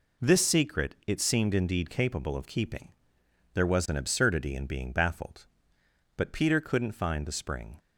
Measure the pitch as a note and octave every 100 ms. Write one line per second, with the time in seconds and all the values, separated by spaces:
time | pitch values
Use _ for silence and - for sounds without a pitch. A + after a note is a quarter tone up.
0 | _ _ B2 F#3 - E3 C#3 - C#2 -
1 | - G2 - A#2+ G#2 G2 F2+ F2+ E2 -
2 | B2 F2 C#2+ C#2 - - G#2+ C#2 - _
3 | _ _ _ _ _ - F2+ F2+ E2+ D2
4 | C2 - B2+ E2 C#2+ C2+ C2+ C2+ B1+ D2
5 | E2+ - - - - _ _ _ _ _
6 | _ - - - D#3 D#3 - B2+ A#2 -
7 | F2 D#2 D2 - - C2 A1 D2 _